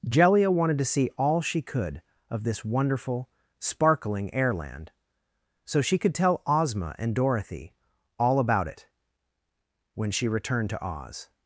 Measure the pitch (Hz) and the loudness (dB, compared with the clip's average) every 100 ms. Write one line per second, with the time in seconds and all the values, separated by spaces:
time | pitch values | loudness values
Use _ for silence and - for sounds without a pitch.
0 | - 123 175 202 196 175 165 143 131 143 | 2 4 6 6 4 4 2 0 0 2
1 | 131 - 139 165 160 165 - 131 87 73 | 0 0 0 0 0 -4 -4 -4 -4 -6
2 | _ _ _ 113 113 107 107 123 139 135 | _ _ _ -4 -4 -4 -2 0 0 -2
3 | - 123 127 _ _ _ - - 156 156 | -2 -6 -6 _ _ _ -10 2 4 4
4 | 107 101 98 131 131 95 71 65 80 _ | 0 -4 -4 0 0 0 -6 -12 -16 _
5 | _ _ _ _ _ _ - 151 131 185 | _ _ _ _ _ _ -2 -2 0 0
6 | 196 - 185 175 - 151 160 104 82 - | 0 2 0 0 0 2 2 -2 -6 -4
7 | 117 113 135 117 - 78 76 _ _ _ | -4 0 0 0 -4 -12 -14 _ _ _
8 | _ - 120 135 117 107 80 - _ _ | _ -2 2 2 2 0 0 -8 _ _
9 | _ _ _ _ _ _ _ _ _ - | _ _ _ _ _ _ _ _ _ -6
10 | 107 98 117 110 - 120 107 107 92 78 | -4 -2 0 -2 -2 -2 -2 -4 -6 -8
11 | 62 - - _ | -12 -16 -18 _